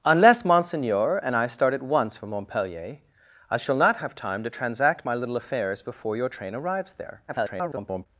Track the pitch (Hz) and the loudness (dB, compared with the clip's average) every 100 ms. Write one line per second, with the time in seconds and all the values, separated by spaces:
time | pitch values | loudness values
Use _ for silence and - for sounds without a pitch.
0 | 151 160 220 233 180 175 175 160 123 101 | 4 8 8 8 4 4 4 -2 0 2
1 | 120 196 131 120 120 - 135 135 131 151 | 2 0 0 0 -2 0 0 0 0 0
2 | 110 - 104 104 98 110 95 82 87 147 | 0 -6 -8 -8 -4 -4 -4 -6 -12 -14
3 | _ _ _ _ _ 123 - 135 185 - | _ _ _ _ _ -4 0 2 2 2
4 | 156 - 107 98 113 - 123 117 143 - | -6 -8 -6 -4 -6 -6 -6 2 2 2
5 | 127 120 123 120 - 131 98 101 - - | -4 -4 -2 -4 -4 -2 -2 -4 -8 -8
6 | 110 110 127 - 95 117 170 190 185 - | -4 -2 -4 -4 -8 -6 -6 -6 -8 -12
7 | - - - 135 107 95 170 139 104 95 | -14 -14 -8 -4 -4 -4 -6 -6 -6 -8
8 | - | -8